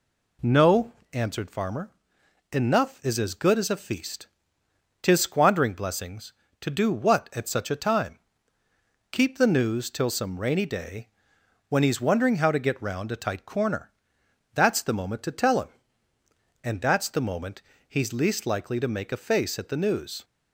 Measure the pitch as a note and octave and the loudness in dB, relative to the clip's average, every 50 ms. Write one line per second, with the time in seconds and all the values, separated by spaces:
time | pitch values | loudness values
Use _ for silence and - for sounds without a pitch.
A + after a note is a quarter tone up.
0 | _ _ _ _ _ _ _ _ - A#2+ B2 C#3+ D#3 E3+ F#3+ A#3 A3+ - - _ | _ _ _ _ _ _ _ _ 0 4 6 8 8 8 8 6 4 -2 -12 _
1 | _ _ - B2 A#2 G#2 - - G#2 - - G#2+ F#2+ F#2 G#2 C#3 F#3+ - _ _ | _ _ -4 -4 -4 -2 -4 -6 -8 -6 -6 -6 -6 -6 -6 -8 -10 -12 _ _
2 | _ _ _ _ _ _ _ _ _ _ - C#3 B2 A#2 D#3+ A3+ C4+ C4 - - | _ _ _ _ _ _ _ _ _ _ -2 0 2 4 4 4 2 0 -6 -6
3 | - C3+ A2+ A#2 A2 F#2+ F#2 _ - F3 A3 A3+ G3 - G3+ - - - G#2+ E2+ | -6 -4 -2 -2 -2 -4 -4 _ 2 2 2 2 0 -2 -4 -6 -4 -8 -8 -8
4 | - - - - - _ _ _ _ _ _ _ _ _ _ _ _ _ _ _ | -6 -12 -14 -14 -16 _ _ _ _ _ _ _ _ _ _ _ _ _ _ _
5 | - - F3+ E3+ - - - D3 D3 F#3 G#3 F3 C#3 A2+ F#2+ F2 G2+ F#2+ - - | 2 2 4 4 2 -2 2 4 4 4 4 4 0 0 -2 -4 -6 -6 -6 -6
6 | G2 F2 F#2 A2 - - _ _ _ _ _ _ - D#3+ C#3 D#3+ G#3+ A3+ E3+ A2 | -10 -10 -12 -16 -18 -20 _ _ _ _ _ _ -10 -6 -2 0 0 0 0 0
7 | C#3+ G#3 A3+ D3+ - - - B2 A2 - - A#2 - - C#3+ - - G#3 A3+ G#3+ | 2 2 2 2 0 -6 -10 -10 -8 -4 -4 -4 -2 -2 -6 -2 0 0 0 0
8 | B2+ E2+ D#2+ _ _ _ _ _ _ _ _ _ _ _ _ _ _ _ _ _ | -2 -4 -10 _ _ _ _ _ _ _ _ _ _ _ _ _ _ _ _ _
9 | _ _ - - B3+ C4 C4 - B3+ A#3 F3 C3 A#2+ A2 A2+ A#2+ A#2+ - - - | _ _ 0 0 0 0 2 2 4 4 4 4 2 2 0 -2 -4 -8 -4 -2
10 | C3 B2 - - A2 F#2+ F#2 F2+ G2+ B2 D3+ F3+ G#3 D3+ - F#2 D#2+ D#2 F#2 G#2+ | -2 -2 -2 -4 -4 -6 -6 -4 -2 -2 0 -2 -2 -4 -6 -8 -8 -10 -12 -14
11 | A#2 _ _ _ _ _ _ _ _ _ _ _ _ _ C#3+ C#3 C#3+ C#3 A#2+ - | -14 _ _ _ _ _ _ _ _ _ _ _ _ _ 2 4 4 4 2 2
12 | A#2+ C#3 G3 A3+ B3 B3+ A#3 D#3+ D#3 D#3 D3+ C#3+ B2 C3+ B2+ - G#2 G#2 F#2 F#2 | 2 2 4 4 4 2 2 4 2 2 2 2 0 0 -2 -2 -6 -6 -6 -6
13 | G2+ G#2+ A#2 - - G#2+ G2 - _ - - G3+ G#3+ A3 F3 D#2+ - _ _ _ | -6 -8 -8 -6 -4 -6 -6 -6 _ -8 -4 -2 -2 -2 -2 -4 -8 _ _ _
14 | _ _ _ _ _ _ _ _ _ _ _ - E3 A3+ A3+ - - - A2+ G2 | _ _ _ _ _ _ _ _ _ _ _ 2 2 2 2 -2 -4 -2 -4 -4
15 | F#2 F#2 A2 - - E3+ D3 - - B3+ C4 C#3 F2+ - _ _ _ _ _ _ | -4 -6 -8 -6 -8 -10 -4 0 2 2 2 2 -2 -4 _ _ _ _ _ _
16 | _ _ _ _ _ _ _ _ _ _ _ _ - B2 A2 F#2 - C3 D#3+ - | _ _ _ _ _ _ _ _ _ _ _ _ -6 -6 -4 -2 0 0 0 0
17 | - - - D3+ B2+ G#2 F2+ F2 E2+ F#2+ G2+ - _ _ _ _ _ _ - C#3+ | -2 -4 -4 -2 -2 -2 -4 -6 -8 -10 -12 -14 _ _ _ _ _ _ -4 -4
18 | B2+ A2 A#2 A#2 D3+ G3+ G#3 - - A#2+ G#2+ G2+ - - B2 A#2+ C3+ B2+ A2 G2 | -4 -2 -2 -2 -2 -2 -2 -2 -2 -2 -4 -4 -4 -4 -4 -4 -2 -2 -4 -4
19 | G2+ - B2 - - - A3+ G3+ A2+ - - - - - C#3 C#3+ F#3 G#3+ F3 G2+ | -4 -6 -8 -10 -2 0 0 0 0 -2 -6 -8 -8 -6 -4 -2 -2 -2 -2 -2
20 | - - - - - _ _ _ _ _ | -6 -10 -14 -16 -16 _ _ _ _ _